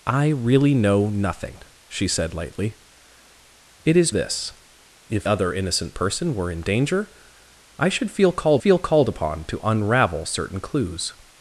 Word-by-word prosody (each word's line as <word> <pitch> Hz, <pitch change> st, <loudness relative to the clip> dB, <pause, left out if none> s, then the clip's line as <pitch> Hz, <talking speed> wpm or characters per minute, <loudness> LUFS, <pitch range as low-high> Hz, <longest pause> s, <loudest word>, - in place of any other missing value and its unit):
"I 140 Hz, +6 st, +2 dB
really 135 Hz, 0 st, +4 dB
know 100 Hz, -4 st, +3 dB
nothing," 100 Hz, -4 st, -5 dB, 0.3 s
she -, -, -3 dB
said -, -, -1 dB
lightly. 105 Hz, +4 st, -6 dB, 1.1 s
"It 160 Hz, +2 st, +4 dB
is 175 Hz, -2 st, +6 dB
this: -, -, -2 dB, 0.5 s
if 105 Hz, -3 st, -3 dB
other 100 Hz, -4 st, +1 dB
innocent 90 Hz, -3 st, -2 dB
person 145 Hz, -, -2 dB
were 90 Hz, -7 st, -4 dB
in 85 Hz, -1 st, -8 dB
danger, 145 Hz, -, 0 dB, 0.7 s
I 180 Hz, -, +3 dB
should 190 Hz, +2 st, -1 dB
feel 190 Hz, -5 st, +4 dB
called 155 Hz, -4 st, +2 dB
feel 190 Hz, -4 st, +4 dB
called 150 Hz, -7 st, +3 dB
upon 80 Hz, -5 st, -5 dB
to -, -, -6 dB
unravel 110 Hz, 0 st, +2 dB
certain 95 Hz, -, -4 dB
clues. -, -, -4 dB
115 Hz, 145 wpm, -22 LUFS, 95-155 Hz, 1.1 s, is